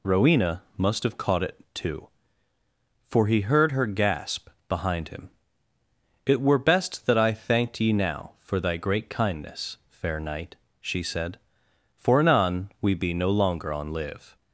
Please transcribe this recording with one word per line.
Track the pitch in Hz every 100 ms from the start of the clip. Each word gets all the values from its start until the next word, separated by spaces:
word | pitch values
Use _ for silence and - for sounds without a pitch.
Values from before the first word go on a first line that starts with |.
Rowena | 95 92 131 156 90 87 _ -
must | 95 110
have | 117 -
caught | - 92
it, | 87 - -
too, | - 87 71 - _ _ _ _ _ _ _ _ _ _
for | 120 107
he | 110
heard | 101 151 156
her | 135 117
gasp | 98 104 78 - - - _ _
behind | 90 95 85 78
him. | - - _ _ _ _ _ _ _ _ _ -
"It | 135
were | 139 139
best | 139 185 - - -
that | 113
I | 113
thanked | 107 - 117 120 -
ye | 113
now | 107 92 71 - _
for | - 95
thy | 87 85
great | 98 104 -
kindness, | - 110 78 71 - - - _
fair | _ 87 78
knight," | 78 76 82 - _ _
she | - 98
said, | 85 85 85 92 _ _ _ _ _ _
"for | - 139
anon | 165 127 92 90 98 _
we | 101
be | 90 90
no | 85 90
longer | 104 95 82 80
on | 73 76
live." | 80 73 - - _ _